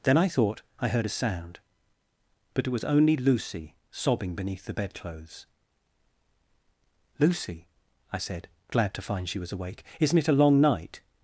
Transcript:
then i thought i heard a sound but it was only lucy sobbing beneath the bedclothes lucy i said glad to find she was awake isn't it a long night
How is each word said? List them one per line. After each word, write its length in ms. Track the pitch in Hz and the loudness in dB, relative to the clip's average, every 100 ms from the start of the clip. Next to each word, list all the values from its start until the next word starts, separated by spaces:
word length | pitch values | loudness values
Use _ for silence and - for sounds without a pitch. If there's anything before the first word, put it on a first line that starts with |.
then 140 | - 147 | 4 4
i 100 | 185 | 4
thought 360 | - 104 110 _ _ | 2 0 0 _ _
i 80 | 113 | -2
heard 200 | 117 104 | 0 -2
a 40 | |
sound 500 | - 120 90 85 - _ _ _ _ _ _ _ _ _ | -2 -4 -4 -8 -16 _ _ _ _ _ _ _ _ _
but 120 | - 127 | -4 -2
it 40 | |
was 140 | 120 | -4
only 320 | - 147 156 156 | 0 4 4 4
lucy 600 | 127 120 - 85 78 _ _ | 2 2 -2 -10 -12 _ _
sobbing 440 | - - 120 92 85 | -4 0 0 -2 -4
beneath 300 | 95 95 - | -6 -6 -8
the 80 | |
bedclothes 720 | 95 98 - 87 80 80 - - _ _ _ _ _ _ _ _ _ _ _ _ _ _ _ _ - | -6 -6 -8 -12 -12 -16 -20 -20 _ _ _ _ _ _ _ _ _ _ _ _ _ _ _ _ 2
lucy 480 | 156 175 - 82 - _ _ _ _ | 2 2 -6 -12 -14 _ _ _ _
i 60 | 101 | -8
said 300 | - 87 - _ _ | -6 -8 -10 _ _
glad 240 | 123 101 | 0 0
to 80 | - | -4
find 260 | - 98 90 | -6 -6 -4
she 120 | 98 | -6
was 120 | 87 | -6
awake 320 | 92 90 95 - - | -8 -8 -10 -20 -2
isn't 180 | 147 165 | 2 2
it 100 | 147 | 4
a 60 | |
long 280 | 139 147 139 | 4 6 6
night 400 | 147 92 82 - _ _ | 4 2 -6 -18 _ _